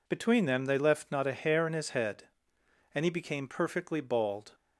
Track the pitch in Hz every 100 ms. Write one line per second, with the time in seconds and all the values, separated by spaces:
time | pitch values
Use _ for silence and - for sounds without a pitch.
0 | _ 170 - 240 165 127 131 139 151 147
1 | - 143 135 123 160 156 165 160 147 131
2 | 110 98 - _ _ _ _ _ _ 143
3 | 170 170 - 147 135 - 165 180 170 160
4 | 127 120 104 101 - _ _